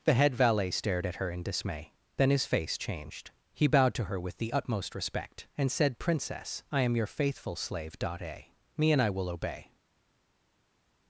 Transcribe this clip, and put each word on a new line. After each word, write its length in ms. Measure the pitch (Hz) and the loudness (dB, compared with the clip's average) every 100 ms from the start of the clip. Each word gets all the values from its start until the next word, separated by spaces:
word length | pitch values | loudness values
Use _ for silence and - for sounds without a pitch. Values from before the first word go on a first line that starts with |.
The 100 | - | 4
head 200 | 123 143 | 6 4
valet 360 | 123 120 107 95 | 6 4 4 2
stared 340 | - 107 90 | 0 0 0
at 100 | 90 | -2
her 140 | - 92 | -2 -4
in 140 | 87 | -2
dismay. 500 | 87 - - 76 - _ _ - | -4 -4 -4 -6 -10 _ _ 2
Then 120 | 135 | 4
his 160 | 139 | 4
face 320 | - 107 80 - | 2 -2 -2 -6
changed. 540 | - 85 76 - - _ _ | -6 -6 -8 -14 -16 _ _
He 140 | - 147 | 0 4
bowed 260 | 139 131 | 6 4
to 100 | - | 2
her 140 | 92 95 | -2 -2
with 180 | 90 - | -4 -6
the 160 | 113 | -4
utmost 420 | 139 131 107 - | -2 -2 -2 -2
respect, 520 | 98 - - - - - - | -6 -4 -6 -8 -16 -12 -2
and 140 | 135 | -2
said:' 280 | - 143 123 | 2 0 0
Princess, 640 | - 160 - - - - _ | -2 -2 -2 -8 -8 -12 _
I 100 | 139 | 0
am 140 | 123 | 2
your 120 | 120 107 | 2 0
faithful 480 | - 143 - - | 0 -2 0 -6
slave; 440 | 87 - 90 80 - | -6 -4 -4 -6 -4
dot 220 | 85 87 | -6 -4
a 300 | 87 73 - _ _ - | -8 -10 -16 _ _ 0
me 160 | 156 | 4
and 80 | 143 | 4
I 80 | 113 | 4
will 200 | 95 90 | 2 -2
obey.' 420 | 87 87 78 - _ _ _ _ _ _ _ _ _ _ _ _ _ | -2 -4 -6 -14 _ _ _ _ _ _ _ _ _ _ _ _ _